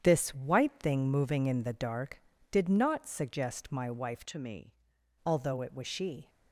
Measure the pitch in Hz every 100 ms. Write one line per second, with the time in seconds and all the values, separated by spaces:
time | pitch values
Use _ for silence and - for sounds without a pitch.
0 | 180 170 - 135 135 196 285 - 156 139
1 | 135 139 135 143 135 127 117 117 120 117
2 | 135 - _ _ _ 202 180 196 277 311
3 | - - 139 147 123 - - 135 123 120
4 | 123 120 - 160 123 98 - _ _ _
5 | _ _ - 156 139 131 123 135 123 -
6 | 185 127 - _ _